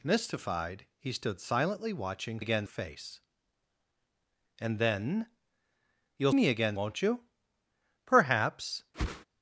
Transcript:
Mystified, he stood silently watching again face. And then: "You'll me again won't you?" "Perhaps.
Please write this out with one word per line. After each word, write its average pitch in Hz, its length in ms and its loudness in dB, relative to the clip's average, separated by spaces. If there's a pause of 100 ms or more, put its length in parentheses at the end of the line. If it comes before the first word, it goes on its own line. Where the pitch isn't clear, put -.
Mystified, 95 800 -2 (120)
he 131 140 -6
stood 107 280 -4
silently 190 540 0
watching 110 460 -6
again 107 280 0
face. - 560 -10 (1400)
And 113 180 -2
then: 117 500 0 (880)
"You'll 139 140 4
me 233 160 6
again 107 280 0
won't 104 280 -4
you?" 233 220 0 (800)
"Perhaps. 131 800 2 (580)